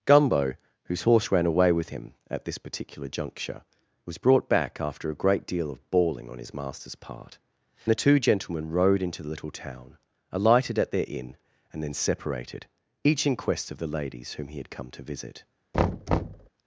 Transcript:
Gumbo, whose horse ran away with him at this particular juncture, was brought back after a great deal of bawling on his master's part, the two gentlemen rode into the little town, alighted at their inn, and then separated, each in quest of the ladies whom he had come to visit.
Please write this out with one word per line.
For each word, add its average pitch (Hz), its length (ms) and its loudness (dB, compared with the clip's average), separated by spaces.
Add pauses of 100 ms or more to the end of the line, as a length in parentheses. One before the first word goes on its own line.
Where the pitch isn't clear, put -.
Gumbo, 92 500 4 (300)
whose 87 180 -4
horse 117 280 4
ran 87 140 4
away 87 260 4
with 82 180 0
him 57 260 -12 (140)
at - 160 -6
this 80 120 -6
particular - 500 -10
juncture, - 540 -8 (440)
was 85 120 -10
brought 131 320 4
back 78 320 0
after 78 300 -4
a 76 40 -4
great 98 300 2
deal 85 240 -4
of 65 220 -12
bawling 78 380 2
on 60 100 -10
his 57 140 -12
master's 67 420 -8
part, - 420 -14 (520)
the 113 60 4
two 143 220 4
gentlemen 87 520 0
rode 92 320 4
into 87 200 -4
the 73 80 -8
little 78 200 -8
town, 64 480 -14 (340)
alighted 113 460 2
at 98 140 0
their 95 140 0
inn, 65 300 -10 (360)
and 78 120 -6
then 73 100 -4
separated, 67 720 -4 (380)
each 151 220 2
in 135 100 2
quest - 340 -4
of 69 80 -10
the 82 100 -4
ladies 69 460 -6
whom 71 140 -8
he 73 100 -10
had 67 120 -10
come 64 200 -12
to - 120 -16
visit. 65 420 -12 (1200)